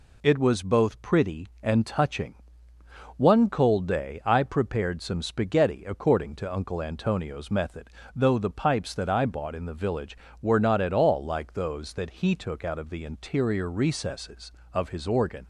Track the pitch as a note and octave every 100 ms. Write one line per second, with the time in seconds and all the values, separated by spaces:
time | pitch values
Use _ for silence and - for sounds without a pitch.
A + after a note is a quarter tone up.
0 | _ - D3 C#3 B2+ A#2 F#2+ A#2 A2 -
1 | - F3 F#2+ D#2+ F2 - A2+ A2 A2 -
2 | D3 - F2 - - - - - - -
3 | - - C#3 A3+ A3 - B2+ G#2 F2+ E2+
4 | C2+ D2 A2 B2 C#3 D3 A#2 A#2 F2+ F2
5 | - F2 - - G2 D#3 C3 D2+ G2 G2+
6 | D#3+ A2 C#2+ D2+ F#2+ F#2 F#2 F2 D#2 D#2+
7 | A2+ G2+ D#2 C#2 E2 G2+ E2+ - - -
8 | - B2+ C3 B2 G2+ - D#3 B2+ - -
9 | F2+ G#2 C3 D#2 D2+ D#2+ E2+ D#2 G2 F#2+
10 | D2 - - - G#2+ A2 A2 G#2+ F2+ G2
11 | D#3+ D2+ D2 D#2+ D2 G2 E2+ D2+ D#2 -
12 | F2 - F#3 F#3 - D#2 F2 D#2+ D#2 E2+
13 | D#2 D#2 - C#3+ A#2+ G2+ F2+ F2 D3+ -
14 | F#2+ - - - - - - F#2 F2+ F2+
15 | D#2 B2 G2 C#2